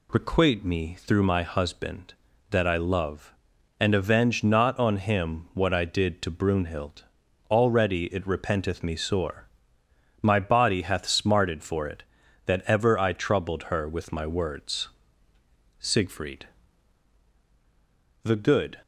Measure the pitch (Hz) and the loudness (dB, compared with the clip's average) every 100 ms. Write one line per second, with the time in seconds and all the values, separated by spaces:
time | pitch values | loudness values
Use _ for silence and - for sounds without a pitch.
0 | _ 113 - - 165 113 90 85 80 87 | _ -2 2 4 4 2 -2 -4 -4 -10
1 | - 104 98 87 85 - 90 - 82 82 | 0 2 4 2 0 -2 -2 -4 -10 -10
2 | 90 _ _ _ _ 92 87 85 87 90 | -16 _ _ _ _ 0 2 0 0 0
3 | 78 76 - _ _ _ _ _ 107 104 | -2 -8 -20 _ _ _ _ _ 2 2
4 | 95 113 120 110 107 110 123 131 120 101 | 2 2 2 2 2 2 2 0 0 0
5 | 98 101 82 80 - 95 92 90 85 - | 0 -2 -2 -6 -10 -2 0 0 0 0
6 | 92 85 - 82 98 98 82 78 73 - | -2 -2 -10 -2 0 0 -2 -8 -12 -16
7 | _ _ _ _ _ 110 123 117 107 90 | _ _ _ _ _ 2 4 4 2 0
8 | 85 95 92 90 - 101 92 87 85 82 | -2 -4 -2 -4 0 -2 -2 -4 -4 -4
9 | - 98 80 - - _ _ _ _ _ | -2 -2 -2 -8 -20 _ _ _ _ _
10 | _ _ 107 101 90 120 120 92 87 92 | _ _ 2 2 4 4 4 2 -2 -4
11 | - - 107 104 95 78 - 80 73 - | -2 -2 2 2 2 -4 -6 -6 -6 -10
12 | - _ _ _ - 92 - 110 113 101 | -20 _ _ _ -2 -2 2 2 4 4
13 | 95 87 - 101 87 80 - 85 76 82 | 2 -2 0 0 0 -8 -4 -4 -4 -8
14 | - 80 78 85 80 69 - - - _ | -6 -6 -4 -4 -4 -8 -8 -8 -8 _
15 | _ _ _ _ _ _ _ _ - 120 | _ _ _ _ _ _ _ _ -2 -2
16 | 92 - 73 67 - _ _ _ _ _ | -2 -8 -12 -12 -20 _ _ _ _ _
17 | _ _ _ _ _ _ _ _ _ _ | _ _ _ _ _ _ _ _ _ _
18 | _ _ 107 107 104 131 73 - | _ _ -2 0 2 2 0 -10